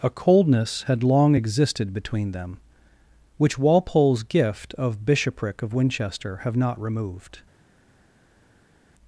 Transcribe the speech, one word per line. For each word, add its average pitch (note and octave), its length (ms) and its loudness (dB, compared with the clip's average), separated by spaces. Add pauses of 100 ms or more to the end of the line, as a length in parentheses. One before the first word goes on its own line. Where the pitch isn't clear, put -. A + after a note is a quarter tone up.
A B2+ 60 -2
coldness D#3 760 2
had B2 160 0
long C#3+ 320 4
existed A2+ 580 -2
between G#2 400 -4
them, F2+ 280 -10 (760)
which D3 220 0
Walpole's C#3+ 640 4
gift A2+ 560 -2
of A2+ 260 -4
Bishopric B2 580 -2
of A2+ 120 -6
Winchester A2 720 -4
have A#2 120 -4
not B2 240 -2
removed. G#2+ 600 -8 (1700)